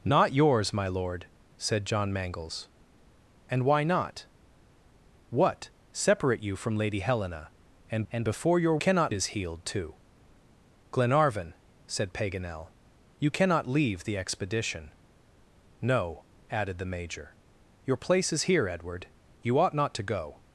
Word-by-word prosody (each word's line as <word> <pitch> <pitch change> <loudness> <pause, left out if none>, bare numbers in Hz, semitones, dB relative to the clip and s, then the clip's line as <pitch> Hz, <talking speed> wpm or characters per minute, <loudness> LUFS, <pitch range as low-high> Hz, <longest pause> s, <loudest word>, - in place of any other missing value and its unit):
"Not - - +6
yours, 135 -9 +5
my 100 -2 -1
Lord," 90 -1 -4 0.3
said 105 -3 0
John 105 -1 0
Mangles. 90 -4 -6 0.8
"And 125 0 0
why 150 +1 +5
not?" 180 +3 -1 1.0
"What! - - +2 0.2
separate 155 - +3
you 100 -2 -4
from 110 +3 -3
Lady 105 -1 -1
Helena, 95 -9 -2 0.4
and 110 -1 -2
and 115 -1 -3
before 165 +10 +2
your 165 -2 +3
cannot 160 - +3
is 95 -3 -1
healed, 85 -5 -6
too!" - - -5 0.9
"Glenarvan," 125 - +3 0.3
said 100 -4 -3
Paganel, 90 -6 -6 0.5
"you 150 - +3
cannot 170 -4 +3
leave 125 - +1
the 105 -2 -3
expedition." 95 -4 -3 0.9
"No," 115 - 0 0.2
added 100 -4 -3
the 95 - -5
Major. 90 -2 -9 0.5
"Your 130 -1 0
place 180 +8 +2
is 155 -4 +2
here, 185 - +4
Edward, 85 +1 -9 0.3
you 120 +4 +2
ought - - +4
not 145 -1 +1
to 115 - -4
go." 110 +2 -5
110 Hz, 135 wpm, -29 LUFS, 95-140 Hz, 1.0 s, Not